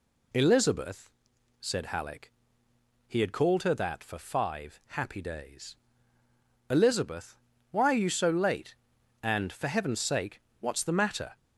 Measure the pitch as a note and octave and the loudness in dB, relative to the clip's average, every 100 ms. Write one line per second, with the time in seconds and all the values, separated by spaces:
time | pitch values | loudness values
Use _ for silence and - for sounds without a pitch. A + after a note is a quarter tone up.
0 | _ _ _ B2+ D3 B3+ D#3 D#2 C2+ - | _ _ _ 2 6 6 4 0 -6 -12
1 | - _ _ _ _ _ - F#2+ E2 E2+ | -18 _ _ _ _ _ -6 -6 -4 -6
2 | D2 D2 - _ _ _ _ _ _ _ | -6 -12 -18 _ _ _ _ _ _ _
3 | _ A#2+ G2+ - D#3+ F3+ F#3 D3 F#2 D2+ | _ 0 0 2 2 4 0 0 -2 -4
4 | - F2 - C#3 G2 D2+ D2 - _ - | -12 -16 -4 -2 -2 -6 -12 -18 _ -8
5 | C3+ G#2 F2 D#2+ C#2 C#2 - - _ _ | -6 -6 -8 -8 -12 -18 -18 -20 _ _
6 | _ _ _ _ _ _ _ C#3 A#3 A3+ | _ _ _ _ _ _ _ 4 4 4
7 | C#3+ E2 - - _ _ _ F#3+ C4+ C4 | -4 -6 -12 -20 _ _ _ 0 2 2
8 | F#3 - F3 E3+ F#3+ G#2+ - - _ _ | 0 2 2 2 0 -2 -6 -20 _ _
9 | _ _ A2+ G#2+ F#2+ - D3 F#3+ F#3+ A2 | _ _ 0 0 0 -4 -2 -2 -2 -2
10 | - C3 F#2+ - _ _ A#2+ - - F3 | 0 -2 -2 -10 _ _ -4 -2 0 0
11 | G#3 - C2 - _ | 0 -2 -10 -14 _